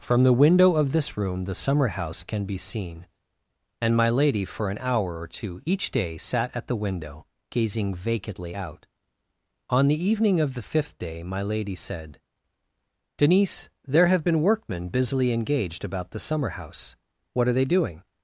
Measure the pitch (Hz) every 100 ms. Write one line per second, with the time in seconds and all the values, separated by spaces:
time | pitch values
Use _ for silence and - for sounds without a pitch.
0 | - 123 127 123 147 180 185 156 143 156
1 | - - 95 92 92 92 - 143 127 95
2 | 82 80 - 107 98 95 - 113 90 82
3 | 87 _ _ _ _ _ _ _ 117 117
4 | 117 120 147 107 95 - 101 101 127 120
5 | 95 82 82 - 98 90 - 190 - 123
6 | 87 80 - 123 123 117 - 113 104 92
7 | 76 73 - _ _ 120 113 110 98 90
8 | 101 113 - 95 87 98 87 76 _ _
9 | _ _ _ _ _ _ _ 127 139 151
10 | 180 214 214 180 147 123 - 156 - -
11 | 85 82 87 95 101 110 101 92 - 87
12 | 80 - _ _ _ _ _ _ _ _
13 | _ - 147 185 202 - - _ - 147
14 | 175 185 165 165 165 220 - 87 87 120
15 | 127 135 123 117 113 143 92 - 98 95
16 | 87 104 - 156 123 - 80 - - -
17 | _ _ _ 127 120 123 131 185 120 82
18 | _ _